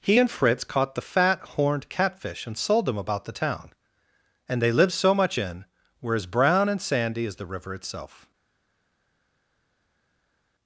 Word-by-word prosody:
He 210 +4 +5
and 250 0 +6
Fritz 120 - +2
caught 135 0 -1
the - - -5
fat, 185 0 +3
horned 145 -1 -2
catfish 190 -4 -3
and 110 -2 -9
sold 215 - +2
them 110 - -1
about 100 0 -4
the - - -10
town, - - -5 0.7
and 125 -1 -2
they 115 0 +3
lived 180 +8 +5
so 190 +3 +4
much 190 -3 +1
in 90 0 -5 0.4
were 115 -2 -1
as 105 -5 -3
brown 140 - +4
and 205 -2 -1
sandy 115 -3 -1
as 100 -5 -8
the 100 - -9
river 95 +1 -9
itself. 95 - -11
130 Hz, 165 wpm, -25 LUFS, -, 0.7 s, and